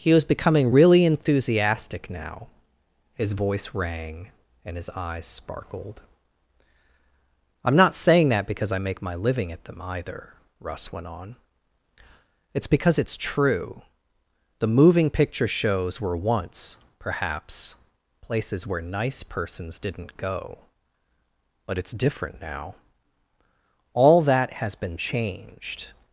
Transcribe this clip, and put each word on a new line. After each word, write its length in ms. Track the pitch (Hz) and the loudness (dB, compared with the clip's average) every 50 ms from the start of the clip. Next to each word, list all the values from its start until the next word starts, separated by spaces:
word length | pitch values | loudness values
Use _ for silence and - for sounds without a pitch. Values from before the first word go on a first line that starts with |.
He 120 | - 160 160 | 6 6 6
was 120 | 165 147 | 6 6
becoming 480 | - 147 - - 170 156 147 135 120 | 4 0 2 4 4 4 6 4 6
really 320 | 123 139 160 180 175 180 180 | 8 8 8 10 8 8 6
enthusiastic 1040 | 165 156 - - - 147 139 127 - 113 107 104 104 110 107 - - - 87 - - | 6 2 2 2 2 2 2 2 2 0 2 2 2 0 -2 -4 -8 -10 -10 -10 -10
now. 380 | 90 82 78 78 80 - 113 - _ _ _ _ _ _ _ _ _ _ _ _ _ | -12 -10 -10 -12 -12 -14 -18 -20 _ _ _ _ _ _ _ _ _ _ _ _ _
His 180 | - 113 101 104 | -6 -4 -4 -2
voice 420 | 98 104 101 98 98 - - - | -2 -2 -2 -2 -2 -4 -6 -6
rang, 540 | 98 90 85 82 82 80 80 78 82 98 - _ _ _ _ _ _ _ | -6 -4 -4 -6 -8 -10 -10 -12 -14 -16 -18 _ _ _ _ _ _ _
and 140 | 90 85 | -10 -8
his 120 | 87 85 87 | -8 -8 -8
eyes 340 | - 92 90 85 82 85 82 | -8 -8 -8 -8 -8 -6 -6
sparkled. 800 | - - - - - - - - - - 92 92 101 110 - - _ _ _ _ _ _ _ _ _ _ _ _ _ _ _ _ _ _ _ _ _ _ _ _ _ _ _ _ _ _ _ - | -6 -6 -6 -8 -10 -12 -12 -12 -12 -12 -12 -12 -14 -16 -18 -20 _ _ _ _ _ _ _ _ _ _ _ _ _ _ _ _ _ _ _ _ _ _ _ _ _ _ _ _ _ _ _ -2
"I'm 100 | 123 135 | 2 4
not 200 | 175 190 170 - | 6 4 4 4
saying 340 | - - 175 165 180 160 139 | 2 4 6 6 6 4 4
that 180 | 117 101 101 | 2 0 -2
because 240 | - 101 - - 98 | -4 -4 -4 -4 -4
I 60 | 95 | -2
make 240 | 95 98 95 92 - | -4 -4 -4 -6 -6
my 140 | - 90 87 | -8 -8 -8
living 360 | 87 98 120 131 127 95 85 | -2 -2 -2 -2 -2 -4 -6
at 140 | 82 - _ | -8 -14 _
them, 160 | - - 90 | -16 -14 -12
either," 540 | 90 90 90 90 - - - - - - - _ _ _ _ _ | -10 -8 -8 -8 -8 -10 -12 -12 -16 -18 -20 _ _ _ _ _
Russ 320 | - 78 78 - - - - | -10 -8 -6 -6 -6 -6 -6
went 140 | 90 87 | -10 -10
on. 280 | 85 82 82 92 104 123 _ _ _ _ _ _ _ _ _ _ _ _ _ - - - _ _ _ _ _ _ _ _ | -10 -12 -14 -14 -16 -16 _ _ _ _ _ _ _ _ _ _ _ _ _ -20 -20 -20 _ _ _ _ _ _ _ _
"It's 200 | 139 - - 156 | -8 0 0 0
because 240 | 139 - 175 156 | 2 4 2 2
it's 200 | - 123 - - | 2 0 -2 -4
true. 640 | - - - - 147 143 139 113 85 - 57 - - - _ _ _ _ _ _ _ _ _ _ _ _ _ _ _ | -6 -6 -4 -2 0 2 2 0 0 -4 -8 -12 -16 -20 _ _ _ _ _ _ _ _ _ _ _ _ _ _ _
The 100 | 117 110 | -2 2
moving 400 | 110 123 147 180 170 170 160 147 | 6 8 8 8 8 6 2 2
picture 400 | - - 151 - - - 131 104 | 2 2 0 0 2 -2 -2 -2
shows 500 | - - - 107 98 95 92 90 - - | -2 -2 0 0 0 0 -2 -4 -4 -4
were 160 | 110 90 87 | -4 -4 -4
once, 600 | 85 90 110 117 104 82 85 - - - - - - _ _ _ | -2 0 0 -2 -2 -4 -6 -6 -6 -6 -6 -8 -10 _ _ _
perhaps, 760 | _ - 95 90 - 98 85 76 - _ - - - - - - _ _ _ _ _ _ _ _ _ | _ -10 -8 -6 -4 -4 -4 -4 -8 _ -4 -2 -2 -2 -4 -6 _ _ _ _ _ _ _ _ _
places 440 | - - 120 110 - - 107 90 - | -10 -4 -4 -2 -2 -2 -4 -4 -4
where 300 | 98 92 85 82 87 92 | -6 -6 -6 -6 -6 -6
nice 280 | 98 113 135 135 - - | -4 -4 -2 -2 -4 -4
persons 560 | - - - 85 - - - 87 82 80 - | -4 -6 -6 -4 -4 -4 -6 -6 -8 -10 -8
didn't 360 | - 101 87 - 85 85 _ | -8 -8 -8 -8 -14 -16 _
go. 540 | - - 95 95 87 - - - - _ _ _ _ _ _ _ _ _ _ _ _ _ _ _ _ _ _ _ _ _ | -8 -6 -6 -6 -6 -8 -10 -16 -18 _ _ _ _ _ _ _ _ _ _ _ _ _ _ _ _ _ _ _ _ _
But 120 | - 98 | -6 -6
it's 140 | - 110 - | -6 -6 -6
different 480 | - 101 123 123 - - - 73 - - | -4 0 0 -2 0 -2 -10 -10 -10 -12
now. 360 | - 78 71 71 71 92 - _ _ _ _ _ _ _ _ _ _ _ _ _ _ _ _ _ _ _ _ _ _ _ _ | -12 -10 -10 -10 -10 -12 -16 _ _ _ _ _ _ _ _ _ _ _ _ _ _ _ _ _ _ _ _ _ _ _ _
All 280 | 120 131 143 165 175 | 6 8 8 8 8
that 320 | 156 143 131 131 127 - - - 120 | 6 4 2 2 2 -2 -4 -6 -6
has 120 | 107 - | -6 -4
been 200 | - 104 92 85 | -6 -8 -8 -6
changed. 920 | 85 - - - 120 113 104 90 - - - - - - - - - - - - _ _ _ | -6 -6 -4 -4 -4 -4 -4 -6 -10 -16 -20 -20 -14 -12 -12 -10 -10 -12 -16 -16 _ _ _